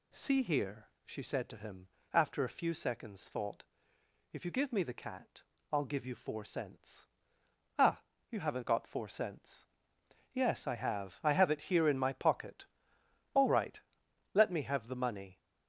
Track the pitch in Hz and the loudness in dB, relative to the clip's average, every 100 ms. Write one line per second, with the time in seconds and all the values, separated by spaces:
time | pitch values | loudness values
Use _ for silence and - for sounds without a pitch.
0 | _ - - 269 226 143 98 110 - _ | _ -8 0 2 4 2 0 -6 -18 _
1 | - - 127 135 120 110 107 92 92 _ | -12 -10 -4 -4 -4 -8 -10 -12 -16 _
2 | _ - 151 - 131 - 170 165 139 113 | _ 2 2 0 -4 -2 -4 -2 -4 -4
3 | 113 98 - 117 104 - - _ _ _ | -8 -14 -8 -4 -4 -6 -20 _ _ _
4 | _ _ _ 143 175 240 277 220 147 - | _ _ _ -10 -4 -2 -2 -2 -2 -4
5 | 110 95 - - _ _ _ 147 131 143 | -8 -10 -14 -20 _ _ _ -2 0 -4
6 | 120 123 - 110 104 135 98 - - - | -4 -8 -6 -6 -6 -8 -8 -12 -18 -18
7 | - _ _ _ _ _ _ - 240 - | -20 _ _ _ _ _ _ 4 4 4
8 | _ _ _ 214 156 127 120 117 - 131 | _ _ _ -4 -2 -2 0 0 0 -6
9 | 107 - 113 - - - _ _ _ _ | -6 -6 -6 -6 -18 -20 _ _ _ _
10 | _ _ _ 254 254 127 - 113 123 104 | _ _ _ 0 0 0 -4 -2 -2 -2
11 | 98 - 151 147 165 151 - 175 156 135 | -6 -2 2 4 4 4 2 4 4 2
12 | 135 135 165 - - - - _ _ _ | 0 2 2 2 -4 -14 -20 _ _ _
13 | _ _ _ 269 254 123 101 - _ _ | _ _ _ 2 4 4 2 -10 _ _
14 | _ _ _ 190 208 170 107 139 110 127 | _ _ _ 4 4 4 0 -2 -2 -4
15 | 127 104 98 90 _ _ | -2 -4 -12 -16 _ _